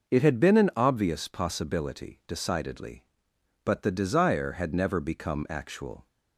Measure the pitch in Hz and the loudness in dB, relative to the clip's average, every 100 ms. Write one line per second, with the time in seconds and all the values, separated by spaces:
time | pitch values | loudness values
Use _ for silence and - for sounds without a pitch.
0 | _ 127 147 117 175 220 202 - 131 120 | _ 4 4 4 6 6 6 4 0 2
1 | 95 76 - - 85 - 80 87 71 - | 0 -2 -8 -4 -4 -4 -4 -2 -4 -8
2 | - - - 82 - 85 67 64 58 60 | -14 -16 -12 -8 -4 -4 -4 -10 -14 -16
3 | _ _ _ _ _ _ - 101 107 92 | _ _ _ _ _ _ -4 -2 -2 -2
4 | 95 151 175 82 69 82 85 85 95 92 | 0 2 2 0 -2 -4 -2 0 0 -2
5 | 73 80 - 76 73 78 - - 67 50 | -4 -6 -4 -6 -6 -8 -10 -12 -12 -12
6 | _ _ _ | _ _ _